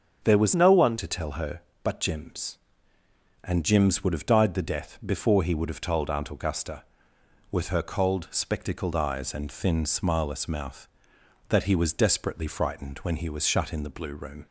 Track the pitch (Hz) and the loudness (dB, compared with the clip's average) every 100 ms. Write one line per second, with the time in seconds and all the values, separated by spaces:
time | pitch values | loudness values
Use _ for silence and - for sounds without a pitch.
0 | _ _ - 104 107 170 180 196 131 113 | _ _ 4 6 6 6 6 8 6 2
1 | - - 78 71 76 76 _ _ 107 - | -6 -4 -4 -4 -6 -6 _ _ -6 -2
2 | - 78 76 - - - _ _ _ _ | -4 -4 -8 -12 -12 -12 _ _ _ _
3 | _ _ _ _ - 87 78 104 98 87 | _ _ _ _ -2 0 4 6 6 4
4 | 92 80 - 113 110 87 80 76 - - | 0 -2 2 4 4 0 -4 -6 -8 -14
5 | 98 98 - 101 85 80 80 78 - 82 | -6 -2 4 4 2 0 -2 -6 -2 -2
6 | 73 73 71 76 80 - - 76 _ _ | 0 -4 -6 -6 -6 -6 -10 -12 _ _
7 | _ _ _ _ _ 92 - 87 - - | _ _ _ _ _ -4 0 -2 -2 0
8 | 92 95 - - - 104 - - 92 80 | 0 0 -4 -8 -4 -4 -4 -4 -2 0
9 | 73 67 71 76 73 - 95 80 78 - | -2 -2 -6 -6 -8 -2 0 2 0 -2
10 | 90 82 76 71 - 76 67 - - _ | 0 0 -2 -6 -6 -6 -6 -12 -20 _
11 | _ _ _ _ _ 101 95 90 82 - | _ _ _ _ _ 0 4 2 2 2
12 | 104 - - - 78 - 73 76 69 69 | 2 2 -4 -6 -8 -2 -2 -2 -10 -6
13 | 90 80 82 76 - - 82 78 73 69 | -4 -2 -4 -2 0 0 -2 -6 -6 -6
14 | 78 73 69 76 71 | -8 -8 -10 -14 -16